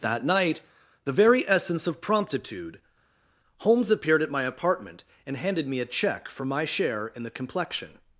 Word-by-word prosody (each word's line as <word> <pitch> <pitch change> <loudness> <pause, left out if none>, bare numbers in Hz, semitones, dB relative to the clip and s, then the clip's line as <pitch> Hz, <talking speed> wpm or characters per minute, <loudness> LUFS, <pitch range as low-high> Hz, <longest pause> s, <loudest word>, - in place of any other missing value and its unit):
That 115 +1 -2
night, 180 -3 +2 0.4
the 140 - -2
very 235 - +6
essence 175 -4 +2
of 170 -4 -3
promptitude, 215 - -2 0.8
Holmes 230 0 +4
appeared 155 -7 +3
at 155 - -1
my 140 -2 -1
apartment 170 +8 -3 0.2
and 135 0 -6
handed 170 -4 -2
me 130 -1 -3
a 125 - -3
check 200 - 0
for 135 - -9
my 135 +3 -1
share 115 - 0
in 120 +1 -12
the 115 - -9
complexion. 130 +1 -5
155 Hz, 170 wpm, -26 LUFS, 135-195 Hz, 0.8 s, very